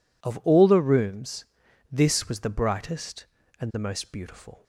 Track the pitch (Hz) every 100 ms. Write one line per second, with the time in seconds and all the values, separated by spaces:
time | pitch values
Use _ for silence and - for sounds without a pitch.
0 | _ _ 123 117 165 160 190 196 139 135
1 | 101 101 127 - _ _ _ _ _ 127
2 | 151 - - 113 110 104 113 98 - 160
3 | - - - _ _ _ 117 110 104 98
4 | - 104 87 - - -